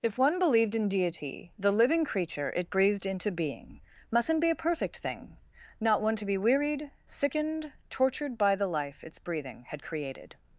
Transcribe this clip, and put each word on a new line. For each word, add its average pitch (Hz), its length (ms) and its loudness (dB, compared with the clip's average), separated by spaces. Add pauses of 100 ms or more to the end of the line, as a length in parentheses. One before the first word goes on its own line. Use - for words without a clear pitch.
If 226 160 -2
one 311 220 2
believed 226 360 4
in 214 120 0
Deity, 180 680 -2
the 202 140 4
living 254 340 4
creature 156 500 -2
It 175 140 -2
breathed 196 360 2
into 190 240 -2
being 160 520 -6 (280)
mustn't 302 300 2
be 330 100 2
a 320 60 2
perfect 311 400 -2
thing 127 400 -8 (420)
not 214 220 2
one 214 160 2
to 214 80 -6
be 196 140 0
wearied, 285 520 2 (160)
sickened, 302 640 -2 (200)
tortured 262 480 0
by 202 180 4
the 196 100 0
life 147 380 -4
Its - 140 -12
breathing 135 500 -6
had 147 140 -8
created. 139 540 -6 (220)